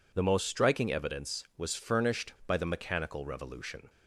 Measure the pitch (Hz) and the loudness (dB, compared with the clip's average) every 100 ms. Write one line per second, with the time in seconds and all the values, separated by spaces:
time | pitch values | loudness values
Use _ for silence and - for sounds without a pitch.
0 | _ - 95 95 - - 123 143 113 73 | _ 2 4 4 2 4 4 4 0 0
1 | 73 69 73 - - - 82 - - 117 | -2 -4 -6 -8 -10 -8 -6 -6 0 2
2 | 120 113 - - - 90 85 85 - 90 | 4 0 -6 -12 0 0 2 -2 -2 -2
3 | 80 73 69 65 65 62 - - - _ | -2 -6 -6 -6 -8 -10 -10 -12 -16 _